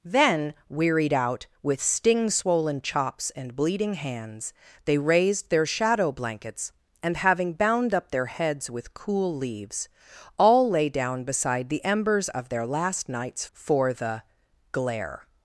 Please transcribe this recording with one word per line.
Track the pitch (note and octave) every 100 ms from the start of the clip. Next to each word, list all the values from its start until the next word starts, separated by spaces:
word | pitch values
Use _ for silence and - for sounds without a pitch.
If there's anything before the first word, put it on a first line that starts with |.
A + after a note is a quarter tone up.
Then, | E3+ A#3+ D4 D#3+ D3 - _
wearied | C#3+ E3 D#3+ D3+
out, | C#3 B2 B2+ - _
with | C#3+ C3+
sting | - - A3+ A#3 A3
swollen | - F#3+ E3+ D#3 C#3+
chops | - D3 C3 - -
and | - B2+ B2
bleeding | D#3 G3 G#3
hands, | F3+ C#3 A#2+ A2 A2 - _ - - -
they | D3
raised | D3 E3+ F#3+ G3+ -
their | D#3+ D#3
shadow | - A3 A3+ E3+
blankets, | C3 A#2+ G#2+ A2+ - - _ _ _
and | E3+ E3+
having | F#3+ F3+ F3+
bound | D#3+ G#3 A#3 B3
up | F#3+ -
their | C3 B2+
heads | - E3 D3 -
with | A#2+ -
cool | - - G3 F#3+ D3
leaves, | C3 G#2+ G#2 - - _ - - - -
all | G#3 B3 B3+
lay | E3+ D3+
down | C#3 B2+ B2+
beside | B2+ C3 C#3 B2 B2+
the | D3+
embers | F#3+ G#3+ G#3+ G#3 F#3+
of | B2+ B2
their | A#2 A#2
last | D3 F3+ F#3 -
night's | A#2+ B2 - -
for | - - C#3+ C3
the | A#2+ A2+ A2 _ _ _ _ _
"glare." | C3+ B2+ A2+ E2+ C2 - _